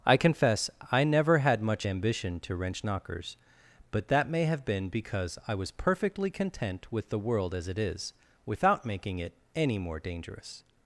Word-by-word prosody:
I 130 - +9
confess 135 -9 +4 0.2
I 125 +3 +6
never 155 +2 +6
had 135 -6 +4
much 110 -1 -1
ambition 95 -2 -1
to 90 +3 -6
wrench 95 +3 -5
knockers, 95 -4 -5 0.5
but 105 - -3
that 145 +1 +4
may 165 +1 +1
have 155 -4 0
been 95 -3 -1
because 95 -5 -4
I 110 - 0
was 95 -3 -4
perfectly 195 +1 0
content 120 - -4
with 110 -3 -4
the 110 - -1
world 105 -5 -1
as 90 -1 -5
it 95 +3 -6
is 105 -6 -3 0.3
without 185 - +3
making 100 -3 -5
it 85 0 -7 0.2
any 140 -10 +1
more 85 -4 -6
dangerous. 85 -2 -10
110 Hz, 175 wpm, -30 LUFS, 95-145 Hz, 0.5 s, I